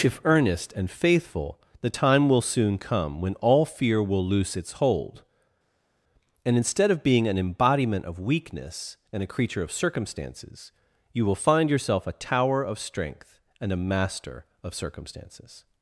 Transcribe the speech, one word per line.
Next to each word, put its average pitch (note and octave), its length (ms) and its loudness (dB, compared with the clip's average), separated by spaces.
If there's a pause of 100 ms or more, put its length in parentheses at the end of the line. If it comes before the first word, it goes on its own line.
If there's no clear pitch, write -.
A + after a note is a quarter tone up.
If - 200 0
earnest C#3+ 500 2
and F#2+ 160 -4
faithful, D#3+ 720 0 (200)
the A#2+ 100 -2
time C#3 400 4
will B2+ 120 6
soon G#2 360 0
come D#2+ 420 -4
when F#2+ 160 -4
all C3+ 300 4
fear A2 360 0
will G2 240 0
loose G2 300 0
its F2 180 -10
hold; F#2+ 500 -2 (1200)
and A#2+ 140 4
instead G3 340 2
of E3+ 100 0
being A#2 280 4
an F#2+ 80 0
embodiment A2 680 2
of F2 160 -10
weakness F2+ 760 -6 (160)
and G2 100 -4
a F#2+ 100 -8
creature A2+ 280 -2
of E2 100 -6
circumstances, - 1000 -8 (400)
you A#2 120 0
will G2 100 2
find D#3 340 2
yourself B2 380 0
a - 60 -8
tower C3 480 0
of A2 160 -6
strength - 600 -10 (220)
and G2+ 100 -4
a F#2 60 -2
master F#2 680 -4 (200)
of F2+ 120 -10
circumstances. - 880 -14 (200)